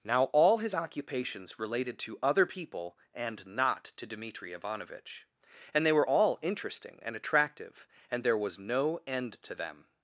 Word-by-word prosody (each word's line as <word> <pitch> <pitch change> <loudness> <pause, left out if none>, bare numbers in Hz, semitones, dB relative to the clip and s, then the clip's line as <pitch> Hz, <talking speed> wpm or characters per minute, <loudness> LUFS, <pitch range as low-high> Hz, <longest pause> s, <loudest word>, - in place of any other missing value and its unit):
Now 125 +3 +4
all 165 +11 +7
his 225 -2 -3
occupations 130 - -5
related 120 +3 -3
to 110 - -7
other 145 +8 +6
people 120 - -6 0.2
and 115 -4 -6
not 130 +7 0
to - - -9
Dmitri 110 -5 -9
Ivanovitch, 105 +5 -9 0.5
and 150 +1 +4
they 155 - +7
were 150 - +5
all - - +5
interesting - - -5
and 115 0 -6
attractive, 150 +6 +1 0.2
and 120 0 -2
there 120 -3 +4
was 105 -1 -3
no 135 +11 0
end 125 -4 -4
to - - -9
them. - - -8
125 Hz, 160 wpm, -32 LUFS, 110-150 Hz, 0.5 s, all